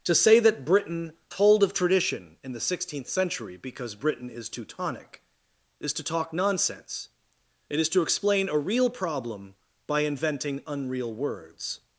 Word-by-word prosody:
To 170 Hz, -, +3 dB
say 220 Hz, +5 st, +9 dB
that 225 Hz, -1 st, +4 dB
Britain 170 Hz, -3 st, +1 dB, 0.2 s
hold 210 Hz, +1 st, +6 dB
of 200 Hz, -, +4 dB
tradition 180 Hz, -, +1 dB
in 130 Hz, -, -8 dB
the 120 Hz, -, -8 dB
sixteenth 175 Hz, -6 st, -3 dB
century 120 Hz, -, -2 dB
because 125 Hz, -3 st, -9 dB
Britain 125 Hz, -1 st, -3 dB
is 115 Hz, -2 st, -9 dB
"Teutonic," -, -, -8 dB, 0.6 s
is 150 Hz, -1 st, -2 dB
to 155 Hz, -, -5 dB
talk 160 Hz, +1 st, -3 dB
nonsense. 190 Hz, +1 st, -1 dB, 0.6 s
It 150 Hz, +1 st, -1 dB
is 160 Hz, 0 st, +3 dB
to 185 Hz, +1 st, +4 dB
explain 200 Hz, +2 st, +2 dB
a 150 Hz, -, +1 dB
real 240 Hz, -, +2 dB
problem 125 Hz, -, -6 dB, 0.3 s
by 150 Hz, 0 st, +1 dB
inventing 145 Hz, -1 st, -2 dB
unreal 130 Hz, -5 st, -4 dB
words. 110 Hz, -, -6 dB
155 Hz, 150 wpm, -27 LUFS, 130-185 Hz, 0.6 s, say